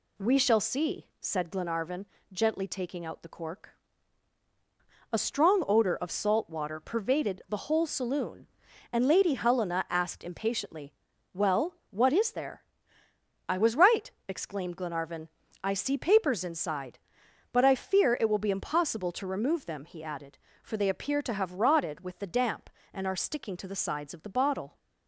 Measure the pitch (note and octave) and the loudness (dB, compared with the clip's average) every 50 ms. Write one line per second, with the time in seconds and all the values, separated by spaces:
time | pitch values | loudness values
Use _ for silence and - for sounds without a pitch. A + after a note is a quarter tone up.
0 | _ _ _ _ F#3+ A3+ C4+ C4+ B3+ - A#3 G#3+ - - - C4+ D#4+ C#4+ F3+ - | _ _ _ _ 2 2 4 4 4 4 4 2 2 0 -2 -2 -2 -2 -4 -6
1 | - _ _ _ - - - F#3+ F3 E3 F#3 F#3+ F3 F3 E3 E3 E3 D#3 F3+ F3+ | -10 _ _ _ -10 -4 -2 -2 -2 -2 -4 -4 -2 -2 -2 -4 -4 -4 -6 -8
2 | G3+ _ _ _ _ _ F#3+ - A3 A3 - - F#3+ F3+ - G3 F#3 F3 - F3 | -8 _ _ _ _ _ -2 0 0 0 2 -2 -6 -6 -4 -6 -6 -6 -6 -8
3 | E3+ E3 - _ - D#3+ - - E3 D#3+ F#3 _ - - _ _ _ _ _ _ | -8 -8 -10 _ -14 -18 -12 -8 -8 -8 -8 _ -14 -20 _ _ _ _ _ _
4 | _ _ _ _ _ _ _ _ _ _ _ _ _ _ _ _ _ _ _ _ | _ _ _ _ _ _ _ _ _ _ _ _ _ _ _ _ _ _ _ _
5 | - _ - G#3+ - - - C#4 D4+ F4+ G#4 G4 D4 - G3+ A3 A3 F#3+ E3+ - | -8 _ -4 -4 -4 -4 2 4 4 6 6 4 2 4 4 4 4 2 0 -2
6 | F3+ F3 - - - G#3 G#3+ A3+ - - D#3+ D#3+ D3 D3+ D#3 D#3 _ - - A3+ | -4 -6 -6 -2 0 2 2 2 0 -4 -6 -6 -4 -6 -6 -10 _ -4 -4 -4
7 | G3 G#3+ C4+ D#4 C4+ G#3 F#3 F#3+ - _ G#3+ G3 - - D#4 D#4+ E4 D4 - - | 0 2 2 2 2 -2 -4 -4 -6 _ -6 -6 -2 0 2 2 2 0 -2 -4
8 | B3+ A#3 C4 D4 A#3 D3+ F#2 F#2 C#3 _ _ _ _ _ - - - _ - A#3 | -2 -2 0 -2 -2 -4 -6 -12 -18 _ _ _ _ _ -20 -20 -14 _ 0 2
9 | B3 C4+ D#4+ F#4+ G4 F4 C#4 G3+ F#3 A#3 B3+ B3+ G#3+ F3+ F3 F#3 F3+ - F3 F3+ | 4 6 6 6 6 4 2 2 2 2 4 4 2 0 0 -2 -2 0 0 0
10 | F3 F3 - - - F3+ F3 - - A3 B3 - - - - D#3 D3 C#3+ _ _ | 0 0 -6 -10 -10 -10 -10 -2 -2 -2 -2 -2 -6 -8 -10 -12 -12 -12 _ _
11 | _ _ _ _ _ _ _ F3+ G#3 G3 F#3 G3+ D4+ F4+ _ _ _ _ - F#3+ | _ _ _ _ _ _ _ 0 2 2 4 2 0 -2 _ _ _ _ -2 2
12 | A#3+ C4 C4 F#4 A#4 - - E3+ C#3+ C#3 - - _ _ _ _ _ _ _ _ | 2 4 4 2 0 0 -4 -8 -8 -8 -12 -14 _ _ _ _ _ _ _ _
13 | _ _ _ _ _ _ _ _ _ - F#3 F#3 G#3 A3+ A3 C4 E4+ A4 A#4+ - | _ _ _ _ _ _ _ _ _ -4 0 2 2 2 6 6 6 6 6 2
14 | - - _ _ _ - F3+ - - _ G3 G3+ F3+ F3+ F3 F3 F3+ F3 E3+ E3 | -2 -10 _ _ _ -10 -8 -8 -8 _ -6 -4 -4 -4 -4 -6 -6 -2 -2 -2
15 | E3 D3+ E3+ D#3+ D#3+ D#3 _ _ _ _ _ _ - G3 G3+ - - - C#4 C4 | -2 -2 -6 -8 -8 -12 _ _ _ _ _ _ -4 -4 -2 -2 0 -2 -2 0
16 | - D#4+ G#4 A4 - D4+ A#3 E3 F#3 F3 E3+ - - F3+ D#3 C#3 C#3 C3 - _ | 4 6 6 6 6 4 -2 0 -4 -6 -6 -6 -4 -4 -4 -4 -6 -10 -14 _
17 | _ _ _ _ _ _ _ _ _ _ - B3 B3 C4+ C4+ - - - - G4+ | _ _ _ _ _ _ _ _ _ _ 2 4 6 6 4 4 2 2 4 4
18 | F#4+ A#3+ A#3+ - A3+ G#3+ G#3+ G3+ G#3 G#3 G3 G3 - - - E4+ E4+ - - - | 6 4 4 2 2 2 2 2 2 0 0 -2 -2 0 2 2 2 2 -2 -4
19 | F#3 F3 F3 - G3+ F#3 F#3+ G3 A3 C#4 E4 D#4 - - D#3 C#3+ D3+ - - E3 | -4 -4 -4 -4 -6 -4 -2 -2 0 0 0 -2 -2 -6 -8 -8 -8 -12 -12 -10
20 | D#3 D#3 D3+ C3+ C#3 C#3 _ _ _ _ _ _ _ - A3+ G3 G3+ G3 F#3 _ | -8 -8 -8 -8 -10 -14 _ _ _ _ _ _ _ -8 -2 0 0 0 0 _
21 | - - D4 D4 C#4+ - G#3 G3+ G3 F3 F3+ F#3 G#3+ C4 D#4 D#4 G3+ D#3 D#3 - | -2 -2 0 0 0 -2 -2 -2 -4 -4 -2 0 2 4 4 4 2 -2 -8 -6
22 | F3 F3+ - _ G3+ F3+ - B3 B3+ A3+ D#3 - _ - _ _ _ _ - F#3+ | -10 -10 -8 _ -10 -2 -2 0 0 0 -2 -6 _ -20 _ _ _ _ -8 -4
23 | F#3+ F#3+ F#3+ - - - - C#4+ - - F3+ - - F3 G3 - - F#3 D3+ D3 | -2 -2 -2 -4 -4 -6 -6 -6 -6 -6 -8 -8 -8 -8 -8 -6 -4 -4 -4 -4
24 | D3 C#3+ - D#3 - G#3+ - B3 C4+ D4 C4+ F#3 C#3 - _ _ _ _ _ _ | -6 -8 -12 -12 -12 -4 0 2 2 2 0 -2 -6 -10 _ _ _ _ _ _
25 | _ | _